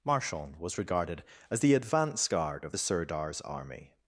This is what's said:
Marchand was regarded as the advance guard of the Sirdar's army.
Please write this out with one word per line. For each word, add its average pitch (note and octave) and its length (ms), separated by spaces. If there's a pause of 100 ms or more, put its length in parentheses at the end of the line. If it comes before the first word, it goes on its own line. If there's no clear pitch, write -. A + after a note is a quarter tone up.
Marchand E2 520
was E2+ 240
regarded F2 440 (280)
as A2+ 100
the C#3+ 140
advance D3 540
guard D2+ 360
of D2 120
the - 60
Sirdar's D#2 640
army. C2+ 520 (140)